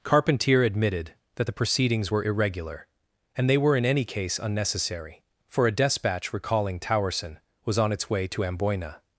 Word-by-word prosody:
Carpentier 135 -4 +4
admitted 100 -7 -1 0.2
that - - -2
the - - -5
proceedings 115 -5 +1
were 105 -1 0
irregular, 100 -6 -2 0.5
and 125 +1 +1
they 135 - +6
were 145 0 +4
in 120 - +1
any 135 0 +2
case 95 -4 -3
unnecessary, 105 -6 -3 0.3
for 125 -3 +2
a - - +4
despatch 115 -5 0
recalling 105 -3 -2
Towerson 90 -5 -2 0.3
was 110 0 0
on 105 -1 +2
its 105 - -4
way 95 -3 -1
to 105 +3 -4
Amboina. 90 -3 -3
105 Hz, 165 wpm, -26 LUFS, 95-120 Hz, 0.5 s, they